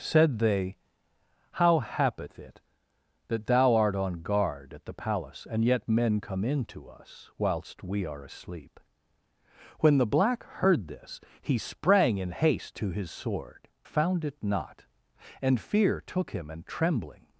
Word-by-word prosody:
Said 155 -7 +4
they, 100 -4 +1 0.7
"How 170 -1 +5
happeth 120 -8 -2
it - - -17 0.7
that 115 -1 -3
thou 125 0 +5
art 105 -2 +3
on 95 -4 -3
guard 85 -10 -1
at - - -16
the - - -9
palace - - -5
and 110 0 -1
yet 125 +1 +2
men 110 -1 +2
come 95 -1 -5
in 135 +1 0
to - - -15
us, - - -19
whilst - - -3
we 100 +2 -3
are 70 -2 -9
asleep?" 80 +2 -13 1.0
When 150 -3 +6
the 125 - +3
black 225 - +2
heard 180 - +1
this, 75 - -12 0.2
he 130 -4 0
sprang 180 - +3
in 95 -2 -4
haste 155 - 0
to 105 - -2
his 95 -2 -5
sword, - - -7
found 170 +2 0
it 145 -1 -6
not; 100 -6 -4 0.6
and 130 -3 +3
fear 210 - +2
took 185 0 -4
him 85 -6 -7
and 80 +2 -11
trembling. 140 - -2
110 Hz, 155 wpm, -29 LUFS, 95-150 Hz, 1.0 s, When